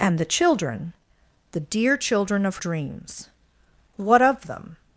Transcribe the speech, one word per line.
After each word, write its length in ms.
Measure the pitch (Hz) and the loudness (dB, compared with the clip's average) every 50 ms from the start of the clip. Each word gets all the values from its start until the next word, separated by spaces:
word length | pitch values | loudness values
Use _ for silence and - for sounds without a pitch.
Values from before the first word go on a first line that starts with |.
And 160 | - 180 170 | 2 2 2
the 80 | 160 165 | 0 0
children 680 | - - - 339 349 311 202 175 131 113 101 - 170 - _ _ _ _ _ _ _ _ _ _ _ | -2 0 2 4 4 4 2 0 -6 -6 -8 -10 -12 -12 _ _ _ _ _ _ _ _ _ _ _
the 80 | - 175 | -10 -10
dear 360 | 147 - - 214 226 254 285 | -8 -4 -2 0 2 2 2
children 480 | 277 - - 240 202 202 190 202 196 196 | 0 0 0 0 0 0 0 0 0 0
of 140 | 196 185 | -2 -4
dreams 720 | - - 175 170 156 143 131 - - - - - - - _ _ _ _ _ _ _ _ _ _ _ _ _ _ | -4 -6 -6 -4 -4 -6 -6 -10 -12 -16 -16 -18 -18 -20 _ _ _ _ _ _ _ _ _ _ _ _ _ _
what 260 | - 196 208 233 240 | -6 2 4 6 6
of 240 | 254 269 262 - - | 6 6 4 0 -8
them? 320 | - - - - - 165 _ _ _ _ | -12 -12 -12 -14 -18 -20 _ _ _ _